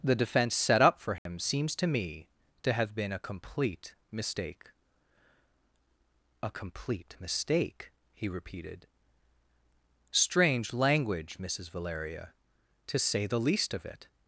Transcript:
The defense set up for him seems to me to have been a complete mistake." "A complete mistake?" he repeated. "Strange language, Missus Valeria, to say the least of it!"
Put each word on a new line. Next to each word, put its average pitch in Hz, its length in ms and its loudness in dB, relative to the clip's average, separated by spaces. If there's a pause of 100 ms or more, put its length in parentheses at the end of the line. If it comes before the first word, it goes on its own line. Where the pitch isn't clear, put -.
The 131 120 6
defense 120 400 2
set 113 260 4
up 160 180 8
for - 160 -4
him 87 240 -8
seems 143 360 -2
to 180 120 0
me 87 400 -2 (360)
to 123 100 2
have 110 220 0
been 104 160 -2
a 95 80 -4
complete - 760 -6 (180)
mistake." - 600 -6 (1700)
"A 107 80 -4
complete - 680 -8
mistake?" - 720 -2 (220)
he 107 160 -4
repeated. 87 580 -10 (1200)
"Strange 139 600 2
language, 120 680 2
Missus 90 300 -6
Valeria, 82 680 -6 (540)
to - 100 -2
say 104 300 2
the 117 140 0
least 156 320 0
of 98 120 -4
it!" - 220 -14 (200)